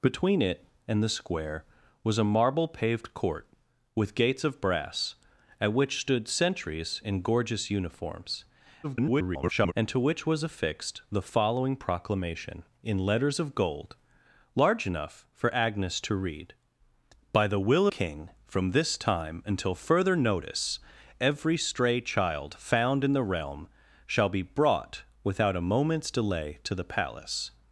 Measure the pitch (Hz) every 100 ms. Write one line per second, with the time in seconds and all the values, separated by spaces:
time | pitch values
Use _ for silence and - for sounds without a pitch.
0 | 131 - 185 196 98 85 - _ - 107
1 | 110 - - 85 78 78 - - - _
2 | 110 107 107 107 120 147 165 - 113 117
3 | - - 98 78 - _ _ _ _ -
4 | 104 - 120 135 156 - 95 85 69 -
5 | - - _ _ _ _ 107 117 139 -
6 | - 127 110 - 175 185 - 80 80 -
7 | 107 95 90 117 117 107 - 101 87 -
8 | 82 85 - - - _ - - 147 123
9 | 123 135 90 78 78 - 98 117 107 127
10 | 135 165 - 156 156 - 80 73 - -
11 | _ 104 - 120 107 123 131 131 - 87
12 | - 98 87 80 - 82 - _ - 98
13 | 95 110 143 139 151 - 90 73 - -
14 | _ _ _ _ _ - 156 226 - 82
15 | 76 - _ _ 120 120 113 104 92 -
16 | - 101 95 76 - - _ _ _ _
17 | _ - _ 110 107 101 98 156 202 -
18 | 87 73 85 - - 95 92 117 165 -
19 | - 87 80 85 104 95 95 87 - 170
20 | 190 175 120 92 - - - - - -
21 | - - 127 147 160 165 - - 120 120
22 | 117 - 90 73 73 - - 117 120 139
23 | 139 139 107 87 71 71 73 _ _ -
24 | - - 101 98 87 - 147 87 - -
25 | - _ - 98 104 90 87 113 151 160
26 | - 127 104 87 76 76 - 92 87 -
27 | 73 57 - - - - _